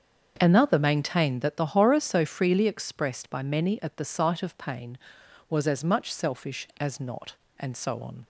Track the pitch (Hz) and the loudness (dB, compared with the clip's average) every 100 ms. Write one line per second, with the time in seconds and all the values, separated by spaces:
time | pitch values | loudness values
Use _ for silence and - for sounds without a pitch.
0 | _ _ _ - 175 170 185 151 147 147 | _ _ _ 4 6 8 6 4 4 2
1 | 143 180 151 127 147 - 156 202 220 302 | 0 0 2 0 -4 -2 0 4 6 4
2 | - 180 156 - 180 185 214 - - - | 2 0 0 0 2 2 2 -2 -14 -6
3 | 143 123 - 135 135 151 175 214 156 - | -6 -6 -10 -8 -4 -2 0 -2 -6 -8
4 | 147 - 165 175 185 - - 123 120 127 | -8 0 0 0 -8 -8 -10 -10 -12 -16
5 | - - - - _ 156 147 139 160 226 | -20 -20 -20 -20 _ -2 0 0 0 0
6 | - - 160 127 143 131 - _ 147 - | -2 -4 -4 -4 -8 -10 -14 _ -6 -4
7 | 127 113 - - _ - 135 120 - 113 | -10 -10 -14 -20 _ -10 -10 -6 -6 -6
8 | 120 123 | -8 -12